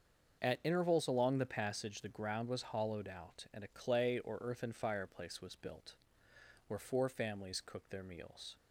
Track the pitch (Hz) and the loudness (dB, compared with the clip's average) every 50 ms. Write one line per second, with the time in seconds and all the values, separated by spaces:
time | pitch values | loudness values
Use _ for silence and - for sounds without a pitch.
0 | _ _ _ _ _ _ _ _ - 123 123 - - 151 175 180 175 175 170 156 | _ _ _ _ _ _ _ _ 2 2 2 2 2 2 2 4 6 6 6 6
1 | - - 131 123 123 131 139 135 131 - - - 107 104 104 - - 107 101 - | 6 4 4 6 6 6 6 4 2 2 0 0 0 0 -2 -2 -4 -4 -6 -6
2 | - 101 - - 107 107 107 113 117 120 127 123 - - - 110 110 110 107 104 | -10 -10 -8 -4 -2 -2 0 -2 -2 -2 -2 -4 -4 -2 0 0 2 2 0 -2
3 | 101 98 95 107 - - - - - - - 110 101 - _ - - - 120 120 | -4 -6 -8 -10 -12 -12 -14 -16 -16 -14 -12 -12 -12 -12 _ -6 2 4 4 6
4 | 123 123 123 120 - - 110 - - 120 123 - - 117 113 - - 110 107 101 | 6 6 4 2 0 -4 -6 -4 -2 -4 -4 -2 -4 -6 -4 -2 -2 0 0 0
5 | 95 90 - - 87 82 - - 90 90 - _ - - - 76 _ - - _ | -2 -6 -8 -10 -10 -8 -8 -10 -10 -12 -12 _ -10 -10 -10 -10 _ -18 -20 _
6 | _ _ _ _ - - - - - - - - _ _ 107 98 - - 135 127 | _ _ _ _ -20 -20 -20 -20 -20 -20 -20 -20 _ _ -8 -8 -4 0 2 2
7 | 131 131 - - 117 107 104 98 98 92 90 - - - - 95 _ _ - 95 | 2 2 2 0 -2 -2 -2 -4 -6 -6 -6 -6 -8 -8 -12 -12 _ _ -8 -8
8 | 92 92 87 80 - - - - - - - _ _ _ | -8 -8 -10 -10 -12 -14 -14 -14 -14 -14 -14 _ _ _